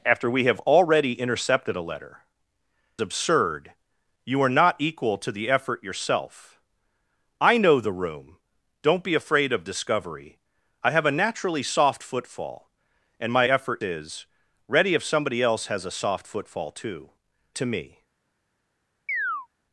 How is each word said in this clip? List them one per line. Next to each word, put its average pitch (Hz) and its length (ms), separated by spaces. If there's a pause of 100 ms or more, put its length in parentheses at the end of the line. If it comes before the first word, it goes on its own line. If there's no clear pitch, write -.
After 120 260
we 127 140
have 117 160
already 156 520
intercepted 117 640
a 87 60
letter, 76 420 (760)
absurd! 90 720 (520)
You 135 180
are 131 80
not 160 300
equal 139 380
to - 120
the 107 180
effort 131 360
yourself. - 760 (840)
I 202 160
know 170 240
the 107 120
room. 82 460 (440)
Don't 175 220
be 185 100
afraid 143 380
of 104 100
discovery; 85 760 (440)
I 120 80
have 160 140
a 147 60
naturally 170 520
soft 139 400
footfall - 680 (500)
and 117 100
my 123 180
effort 127 360
is 82 420 (420)
ready, 170 280
if 139 80
somebody 139 400
else 113 240
has 98 180
a 87 60
soft 98 340
footfall 87 460
too. 80 400 (420)
To 127 140
me." 85 320 (1700)